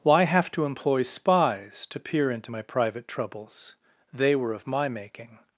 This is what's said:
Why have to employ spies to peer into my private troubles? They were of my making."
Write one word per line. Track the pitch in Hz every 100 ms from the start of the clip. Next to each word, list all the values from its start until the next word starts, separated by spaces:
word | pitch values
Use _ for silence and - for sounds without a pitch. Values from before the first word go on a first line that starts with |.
Why | 151 160
have | 170 180 175
to | -
employ | 147 131 147 131
spies | 127 - - 180 147 101 101 - -
to | -
peer | - 156 135
into | 117 110
my | 113
private | - 131 113 110 -
troubles? | - 107 107 107 - - - _ _ _
They | 120 139
were | 143 120
of | 107 -
my | 135 143
making." | 113 101 - 117 110 _